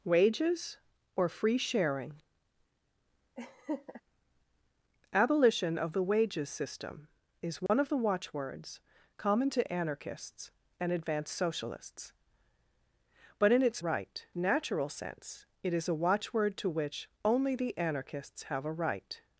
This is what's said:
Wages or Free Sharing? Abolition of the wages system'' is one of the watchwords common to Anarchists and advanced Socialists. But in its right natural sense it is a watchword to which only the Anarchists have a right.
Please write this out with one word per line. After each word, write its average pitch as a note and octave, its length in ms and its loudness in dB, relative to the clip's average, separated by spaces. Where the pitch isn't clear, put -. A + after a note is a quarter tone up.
Wages A3 720 4
or F3+ 140 2
Free A3+ 300 2
Sharing? D3 640 0
Abolition A3 680 4
of D#3+ 140 -2
the F#3+ 100 0
wages G3 460 2
system'' - 580 -8
is E3+ 220 -6
one G#3+ 160 2
of C#4+ 100 0
the D4 80 0
watchwords D#3 840 -4
common A#3 340 2
to - 220 -2
Anarchists - 760 -6
and F3 100 -2
advanced D#3+ 420 -2
Socialists. - 800 -6
But G#3 140 6
in C4 100 6
its A3+ 220 0
right C#3 580 -4
natural F3 540 0
sense - 560 -12
it F3 100 0
is E3 140 -2
a E3+ 80 0
watchword G3+ 600 0
to G3 120 -2
which D3+ 380 -4
only C4 320 2
the B3 220 -2
Anarchists D3 680 -4
have C#3 220 -4
a D#3 80 -4
right. D#3 480 -4